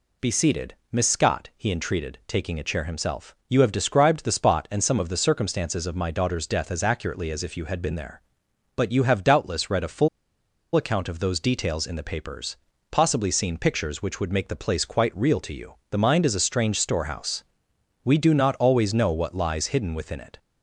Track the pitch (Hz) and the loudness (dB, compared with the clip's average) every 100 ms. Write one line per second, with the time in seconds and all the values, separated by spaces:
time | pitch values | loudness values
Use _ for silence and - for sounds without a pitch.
0 | _ _ 123 - 160 87 65 - _ 120 | _ _ -2 2 2 0 -6 -14 _ 0
1 | - - 135 69 - _ 107 85 - 92 | 0 2 2 2 -8 _ -2 -2 0 -2
2 | 69 - - 104 87 80 71 90 78 78 | -2 -12 -4 -4 -2 -6 -2 -4 -4 -4
3 | 87 67 - _ _ 131 127 98 - 139 | -4 -6 -12 _ _ 4 4 2 0 4
4 | 151 160 - - 113 80 - 104 - 127 | 4 2 -2 2 2 2 -2 -4 0 0
5 | 85 87 - 151 101 - 85 90 87 85 | 0 0 0 0 -2 -2 -4 -4 -4 -4
6 | 85 80 92 85 - 98 78 85 101 120 | -4 -2 -2 -2 -2 -4 -2 -2 -2 -2
7 | 87 - 82 78 90 - 78 92 82 82 | -4 -4 -6 -4 -6 -8 -6 -4 -4 -4
8 | 69 - _ _ _ _ _ - 113 127 | -8 -16 _ _ _ _ _ -4 0 2
9 | 123 113 95 143 - 82 - 95 80 - | 4 4 6 4 4 -6 -2 -2 -2 0
10 | 151 _ _ _ _ _ _ 165 - 101 | 0 _ _ _ _ _ _ -2 0 -2
11 | 90 82 95 90 127 123 95 78 - 80 | -2 -2 -2 0 -2 0 -2 -2 -4 -6
12 | - 80 71 69 - - _ _ _ - | -6 -8 -8 -12 -12 -14 _ _ _ 2
13 | 147 127 101 - 95 82 160 - 76 73 | 2 2 0 0 -2 0 -2 -2 -6 -4
14 | 98 - 92 98 - 85 - 87 - - | -6 -4 -2 -2 -2 -6 -2 -2 0 0
15 | 117 87 135 104 - 69 - - _ 101 | 0 2 0 0 -2 -12 -12 -20 _ 0
16 | 113 160 160 98 - 123 110 101 - 90 | 4 4 2 0 -2 0 0 0 -2 -2
17 | 78 58 - - _ _ _ _ _ _ | -2 -6 -8 -8 _ _ _ _ _ _
18 | 120 151 160 151 135 - 123 127 104 113 | 0 4 4 4 2 4 4 6 4 2
19 | 104 80 82 92 85 80 - 135 95 80 | 2 0 -2 -2 -2 -2 -2 -2 -2 -6
20 | - 71 57 - _ _ | -6 -10 -12 -20 _ _